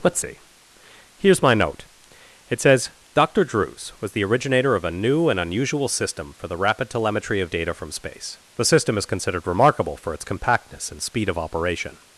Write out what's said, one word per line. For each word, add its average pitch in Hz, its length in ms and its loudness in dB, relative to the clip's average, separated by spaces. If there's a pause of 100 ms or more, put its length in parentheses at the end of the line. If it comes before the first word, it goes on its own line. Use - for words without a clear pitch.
Let's - 160 2
see - 220 -8 (760)
here's 190 260 4
my 131 120 6
note. 95 320 0 (600)
It - 140 -4
says, 135 300 6 (220)
'Doctor 160 300 2
Drews 95 560 -2
was 107 140 -8
the 104 100 0
originator 127 500 2
of 90 120 0
a 82 60 -2
new 127 360 0
and 113 100 2
unusual 117 520 -2
system - 480 -6
for - 100 -14
the 87 80 -6
rapid 104 340 -2
telemetry 107 520 -2
of 87 80 -2
data 82 240 -2
from 82 180 -10
space. - 480 -12 (160)
The 120 80 -2
system - 340 2
is 98 80 -2
considered 92 400 -4
remarkable 92 520 2
for - 160 -8
its 76 100 -10
compactness - 720 -4
and 76 100 -10
speed 107 240 -2
of 87 100 -2
operation. 85 640 -4 (180)